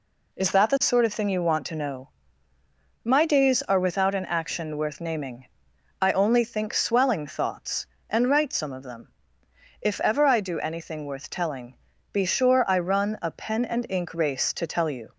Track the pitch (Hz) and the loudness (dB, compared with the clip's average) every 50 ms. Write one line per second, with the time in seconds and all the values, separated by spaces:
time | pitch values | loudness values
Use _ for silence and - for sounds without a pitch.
0 | _ _ _ _ _ _ _ - 190 190 - 190 208 220 - 277 - - 254 240 | _ _ _ _ _ _ _ -4 -4 2 4 4 4 4 2 0 2 2 4 4
1 | 233 220 214 - 208 202 190 180 170 170 156 156 - - 165 156 147 143 135 127 | 2 2 0 0 0 0 0 2 2 2 0 0 -2 -4 -4 -4 -4 -4 -4 -6
2 | 139 _ _ _ _ _ _ _ _ _ _ _ _ _ _ _ _ _ _ _ | -10 _ _ _ _ _ _ _ _ _ _ _ _ _ _ _ _ _ _ _
3 | _ 220 254 285 330 311 294 277 269 269 254 - - - 196 185 180 180 - 202 | _ 2 4 4 4 4 4 6 6 4 4 2 2 2 2 2 2 2 2 2
4 | 190 196 196 190 185 - 170 165 160 - - - 160 156 151 147 151 151 147 - | 0 2 0 -2 -4 -2 -2 -4 -2 -4 -6 -6 -4 -4 -2 -2 -4 -4 -4 -6
5 | 170 165 165 156 143 131 120 127 127 _ _ _ _ _ _ _ _ _ _ _ | -4 -4 -4 -4 -4 -6 -8 -12 -16 _ _ _ _ _ _ _ _ _ _ _
6 | 214 220 - 185 202 214 233 240 233 - - 214 214 208 - - - - 226 240 | 0 2 2 2 2 4 4 2 2 0 -4 -6 -4 -2 -4 -4 -2 2 2 2
7 | 262 277 214 160 151 151 - - 139 117 104 - _ - - - - _ _ _ | 4 2 2 -2 -2 -6 -4 -2 -2 -2 -4 -6 _ -8 -8 -8 -8 _ _ _
8 | _ - - 233 247 247 277 294 311 277 - - 160 143 131 131 135 131 120 113 | _ -2 0 0 2 2 2 2 0 0 -4 -6 -6 -6 -8 -10 -10 -12 -12 -14
9 | 117 _ _ _ _ _ _ _ _ _ _ _ _ - _ _ - 214 202 - | -16 _ _ _ _ _ _ _ _ _ _ _ _ -20 _ _ -2 -2 -2 2
10 | - 214 220 277 294 285 254 220 190 185 170 156 - 160 165 170 - - 165 156 | 0 0 4 4 4 4 4 2 0 -2 -4 -2 -2 -4 -4 -6 -8 -8 -8 -6
11 | 147 143 139 135 - - - 180 175 160 143 131 123 120 - _ _ _ _ _ | -6 -6 -8 -8 -8 -10 -4 -4 -2 -2 -2 -6 -10 -12 -16 _ _ _ _ _
12 | _ _ _ 202 190 175 - - 254 254 254 254 - - 190 185 170 180 196 196 | _ _ _ -2 0 0 0 2 4 4 4 4 4 2 2 0 2 0 0 0
13 | 202 208 220 - - 165 - - - - 220 226 247 - - 247 240 - 190 180 | 0 0 -2 -4 -4 -6 -6 -6 -6 -4 -2 -2 0 0 -2 -4 -2 -2 -2 -4
14 | 175 - - 165 160 147 135 131 - - - - 175 160 - 175 165 156 139 123 | -4 -4 -2 0 0 0 0 -2 -4 -4 -2 -4 -6 -2 0 -2 0 0 -2 -6
15 | 113 113 _ | -10 -12 _